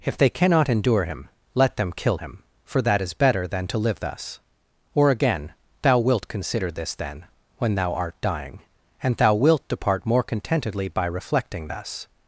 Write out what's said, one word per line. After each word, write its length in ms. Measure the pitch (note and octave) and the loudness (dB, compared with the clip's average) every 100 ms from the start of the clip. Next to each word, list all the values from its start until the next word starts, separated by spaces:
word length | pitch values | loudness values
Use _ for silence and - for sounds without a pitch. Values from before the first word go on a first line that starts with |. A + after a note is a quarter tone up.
If 140 | - - | -4 2
they 140 | C3 | 2
cannot 360 | - F3+ E3 C#3+ | 4 2 4 4
endure 380 | A2+ G#2 A2 | 2 2 2
him, 240 | F2 C#2 C#2 _ _ | 0 -8 -14 _ _
let 240 | B2+ C3 - | 2 2 2
them 160 | F#2+ | -4
kill 260 | - B2+ F2 | -2 -2 -2
him. 260 | D2 - _ _ | -6 -14 _ _
For 160 | _ C3+ | _ 0
that 180 | A2+ G2+ | 2 0
is 120 | F#2 | -2
better 340 | - C#3 G#2 F2+ | 2 2 2 -2
than 200 | F#2+ F2+ | -4 -4
to 100 | A#2 | -2
live 200 | A2+ G2+ | -2 -2
thus.' 400 | D#2+ - - - _ _ _ _ _ | -6 -8 -14 -16 _ _ _ _ _
Or 160 | D3 C#3+ | 2 4
again. 440 | B2 C3 E2+ D2+ - _ _ | 4 2 0 -6 -16 _ _
Thou 160 | C#3+ B2+ | 2 4
wilt 280 | A#2 A#2 - | 4 0 -2
consider 420 | G#2+ - A#2 F2+ | -8 -4 -4 -4
this 260 | E2 D#2+ - | -6 -8 -6
then 320 | D2+ D2 F2 _ _ _ | -8 -10 -18 _ _ _
when 160 | A#2 G2 | -2 0
thou 180 | F2+ | 0
art 260 | F2 F2 - | -2 -4 -2
dying, 400 | G#2 D#2+ C2+ - _ _ _ _ | -4 -4 -8 -16 _ _ _ _
and 140 | C3+ A#2+ | -4 2
thou 180 | A2+ | 4
wilt 320 | G#2+ C#3+ D#3+ _ | 6 4 2 _
depart 360 | - - F#2+ A2 | -2 0 0 2
more 180 | B2 | 0
contentedly 680 | - A2 - D#3+ A2+ G2+ F#2+ | 0 -6 -2 -2 -2 -4 -4
by 160 | - F2 | -2 -2
reflecting 640 | F2+ - C#3 - F#2 D2+ | -4 -2 -2 -2 -10 -8
thus. 400 | G2+ - - - _ | -10 -10 -14 -16 _